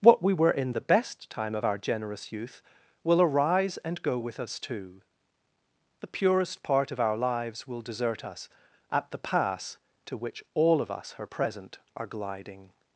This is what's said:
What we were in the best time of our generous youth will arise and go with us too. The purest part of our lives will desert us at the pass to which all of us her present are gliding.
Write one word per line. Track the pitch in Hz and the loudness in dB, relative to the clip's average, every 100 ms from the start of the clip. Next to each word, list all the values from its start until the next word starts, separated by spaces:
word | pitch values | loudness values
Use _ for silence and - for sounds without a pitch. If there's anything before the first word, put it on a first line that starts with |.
What | 220 - | 10 8
we | 185 | 2
were | 175 160 | 4 2
in | 139 131 | 2 -2
the | 117 | -2
best | - 202 247 - - | 4 4 4 -16 -12
time | - 110 | -6 -4
of | 107 | 0
our | 107 101 | -2 -2
generous | - 110 107 104 - | -2 -2 -4 -8 -8
youth | 107 120 - _ _ _ _ | -8 -10 -14 _ _ _ _
will | 165 170 | 2 4
arise | 170 143 147 185 190 - | 6 4 4 2 0 -4
and | 160 175 | -6 -2
go | 151 123 | -2 -2
with | 117 113 | -4 -6
us | 120 - | -8 -8
too. | - 113 95 95 _ _ _ _ _ _ _ _ _ _ | -6 -8 -8 -16 _ _ _ _ _ _ _ _ _ _
The | - | -12
purest | - 185 185 180 - | 0 2 4 0 -6
part | - 139 131 | 0 2 2
of | 131 | 0
our | 113 107 | 0 2
lives | 127 120 117 110 - | 0 -2 -4 -8 -8
will | 120 | -8
desert | 117 107 120 110 | -6 -2 -2 -2
us | 104 90 - _ _ _ _ | -8 -12 -18 _ _ _ _
at | 143 - | -2 -2
the | - | -10
pass | - 180 110 92 - - _ _ - | 0 2 2 -2 -8 -14 _ _ -10
to | 117 | -6
which | 120 - - | -6 -8 -6
all | - 165 160 | 2 4 4
of | 110 | 2
us | 98 - - | -6 -10 -12
her | |
present | 107 - 131 101 95 - _ - | -10 -4 -4 -4 -14 -18 _ -12
are | 110 | -8
gliding. | 110 98 98 98 98 95 _ _ | -6 -8 -8 -12 -16 -20 _ _